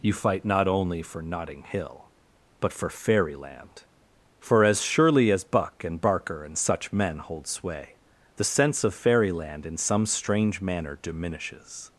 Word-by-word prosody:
You 105 - +2
fight 95 0 -1
not 100 -2 +2
only 90 -3 0
for 80 0 -11
Notting 85 0 -8
Hill, - - -9 0.5
but - - -1
for - - -5
Fairyland, 70 -11 -2 0.5
for 110 -2 +5
as 105 -1 +4
surely 145 -8 +5
as 95 -3 +2
Buck - - -1
and 80 0 -7
Barker 75 - -1
and 80 +1 -10
such - - 0
men 95 -6 0
hold 80 -4 -11
sway, - - -7 0.4
the - - 0
sense 140 -4 +3
of 100 - +1
Fairyland 85 -11 +1
in 80 0 -9
some 105 +6 +2
strange 105 -2 0
manner 85 -6 -5
diminishes." 80 +2 -9
95 Hz, 155 wpm, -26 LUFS, 80-105 Hz, 0.5 s, for